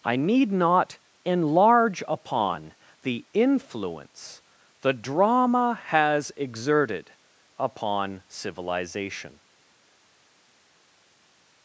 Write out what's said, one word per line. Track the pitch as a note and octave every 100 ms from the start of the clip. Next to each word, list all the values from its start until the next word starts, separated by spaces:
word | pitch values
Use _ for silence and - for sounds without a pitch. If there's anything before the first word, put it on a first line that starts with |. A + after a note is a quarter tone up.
I | A#2
need | B2+ D#3 B3+ B3+
not | F#3+ E3+ F3+ - - _ _
enlarge | F#3 F3+ D#3 D#3+ G#3+ A#3+ A3+ F3 -
upon | D#3 - C3 G2 E2 D#2 _ _ _
the | C3 A#2+ -
influence | G3 B3+ C#4 - A#2 F#2+ D#2+ C2+ - - - _ _ _ _
the | C3+
drama | B2+ A#2+ D3 G#3 B3 B3 B3 A#3+ A3+
has | - D#3 D3+ D3 C#3+
exerted | - C3+ A2 B2 D3+ C3 F2+ - _ _ _ _ -
upon | B2+ - A2 G2+ G2 F#2+ _
civilization. | - G#2 F2 F2+ F2+ F2 G2+ G2 - D2 D2 _ _ _ _ _ _ _ _ _ _ _ _ _ _ _ _ _ _ _ _ _ _